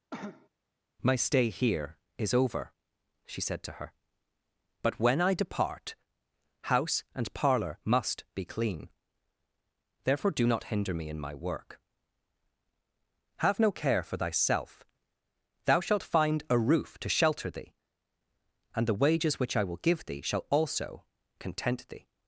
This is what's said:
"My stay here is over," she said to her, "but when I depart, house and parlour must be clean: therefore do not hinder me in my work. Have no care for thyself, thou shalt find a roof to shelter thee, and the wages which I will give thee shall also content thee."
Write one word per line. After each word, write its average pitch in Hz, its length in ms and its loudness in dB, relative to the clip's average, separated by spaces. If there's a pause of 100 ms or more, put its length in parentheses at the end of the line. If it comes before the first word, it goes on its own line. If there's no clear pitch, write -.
(1040)
"My 131 120 2
stay 127 340 2
here 87 480 0 (220)
is 110 160 0
over," 123 380 0 (520)
she - 160 -10
said 87 220 -4
to 78 100 -10
her, - 200 -10 (880)
"but 113 160 0
when 123 220 4
I 190 120 4
depart, - 640 -2 (680)
house 135 400 0 (120)
and 123 180 -2
parlour 113 520 0
must - 400 0 (100)
be 95 100 -4
clean: 101 460 -4 (1120)
therefore 143 260 0
do 120 160 2
not 120 180 2
hinder 101 280 -2
me 80 160 -4
in 78 100 -6
my 71 140 -6
work. 78 480 -6 (1600)
Have 190 220 0
no 220 120 4
care 113 320 0
for - 160 -6
thyself, - 640 -2 (840)
thou 147 160 4
shalt - 320 -2
find 156 380 4
a 123 80 6
roof 123 400 2
to 101 100 -6
shelter 156 400 0
thee, - 240 -8 (1000)
and 117 120 2
the 107 140 0
wages 156 380 2
which - 180 -2
I 104 80 2
will 87 240 -2
give 170 160 0
thee 71 160 -6
shall - 320 -4
also - 540 -2 (340)
content 123 480 -4
thee." - 220 -14 (180)